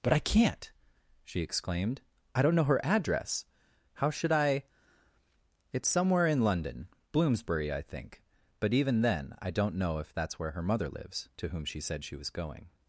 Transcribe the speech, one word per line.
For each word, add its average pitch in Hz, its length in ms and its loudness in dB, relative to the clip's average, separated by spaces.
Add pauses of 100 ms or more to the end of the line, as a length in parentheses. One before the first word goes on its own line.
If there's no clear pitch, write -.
"But - 120 2
I 156 60 4
can't!" - 520 2 (520)
she - 180 -4
exclaimed. 92 600 -2 (320)
"I 120 80 2
don't 156 140 4
know 165 80 4
her 135 200 2
address 151 640 -2 (500)
how 147 140 0
should 156 220 -2
I? 147 320 2 (1080)
It's 131 140 -2
somewhere 180 380 4
in 151 160 4
London 80 460 0 (240)
Bloomsbury, 101 600 0
I 71 100 -2
think - 420 -14 (380)
but 104 120 2
even 127 280 2
then 85 400 0
I 92 100 -4
don't 101 240 0
know 87 220 0
if 78 160 -6
that's - 260 -6
where 80 120 -4
her 85 100 -6
mother 92 260 0
lives, - 520 -10
to 87 100 -6
whom 78 160 -6
she 78 160 -8
said 76 240 -6
she - 100 -12
was 71 160 -10
going. 80 400 -8 (180)